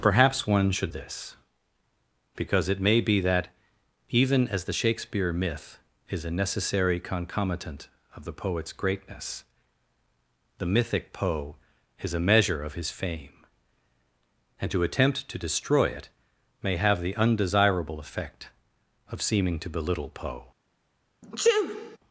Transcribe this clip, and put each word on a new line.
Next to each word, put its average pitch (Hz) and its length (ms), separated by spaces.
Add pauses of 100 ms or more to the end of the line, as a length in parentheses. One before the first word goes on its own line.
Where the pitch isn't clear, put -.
Perhaps 120 460
one 98 240
should 90 220
this, - 500 (960)
because 90 340
it 98 100
may 107 220
be 101 180
that, 90 280 (640)
even 127 360
as 98 180
the 92 140
Shakespeare 101 540
myth 85 460 (280)
is 82 160
a 82 60
necessary 92 720
concomitant 87 880 (260)
of 76 100
the 82 80
poet's 85 400
greatness, - 720 (1160)
the 92 80
mythic 101 460
Poe 78 420 (480)
is 85 100
a 85 60
measure 92 420
of 78 140
his 85 160
fame, 80 520 (1160)
and 95 80
to 90 140
attempt 131 460
to - 100
destroy 113 460
it 65 240 (520)
may 95 160
have 98 240
the 90 140
undesirable 98 840
effect - 520 (600)
of - 120
seeming 92 380
to - 80
belittle 82 420
Poe. 64 340 (1700)